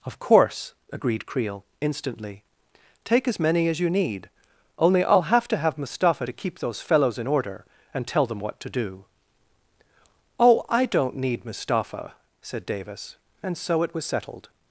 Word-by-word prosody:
Of - - -11
course," - - +5 0.2
agreed 115 -3 -3
Creel, 105 -6 -4 0.2
instantly." 120 -9 -5 0.6
Take 245 +4 +3
as 235 - -1
many 165 +1 +3
as 165 0 -1
you 175 -1 +1
need. 170 - -1 0.5
Only 180 +2 +5
I'll 180 - +5
have 240 +5 +3
to - - +1
have 155 0 -1
Mustafa 150 0 0
to 125 - -6
keep 180 +4 -8
those - - -5
fellows 140 -7 +2
in 120 - -5
order 130 -10 -2 0.3
and 125 -2 -4
tell 145 -3 +2
them 115 -3 -7
what 105 +1 -7
to - - -8
do."" 95 -6 -5 1.3
Oh, 240 -1 +7
I 240 +2 +3
don't 135 - 0
need 130 -2 -3
Mustafa," - - -4 0.3
said - - -8
Davis, 95 -2 -8 0.3
and 180 -2 -4
so 165 -1 0
it 170 - -3
was 160 -3 -4
settled. - - -6
145 Hz, 165 wpm, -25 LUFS, 115-175 Hz, 1.3 s, Oh